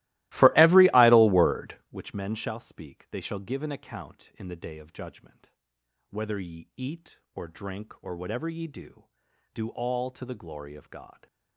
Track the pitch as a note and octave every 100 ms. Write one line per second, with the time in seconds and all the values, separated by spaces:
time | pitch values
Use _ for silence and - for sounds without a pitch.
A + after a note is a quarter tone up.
0 | _ _ _ - C3 D#3 E3 F#3 F#3 B2
1 | A#2+ A#2 A2 F#2 D#2+ C2+ - - _ G2
2 | - G2+ G2 A2 - A2+ - - D#2 -
3 | _ G2+ - G2+ G2 C3+ D3 C#3+ - A2
4 | - - - _ F#2 E2+ E2+ D#2 D2+ -
5 | F2 - D#2+ _ _ _ _ _ _ _
6 | _ G#2 G#2+ G#2 F2 E2 - - C3 E3
7 | - _ _ - E2+ - G2+ F#2+ G#2+ -
8 | F#2 F2 F2+ A#2 E3 E3 E3 C3+ D2 -
9 | _ _ _ _ _ - A2 - B2 B2
10 | B2+ B2+ B2 A2+ E2+ D2+ D2 D2 _ D2+
11 | B1+ _ _ _ _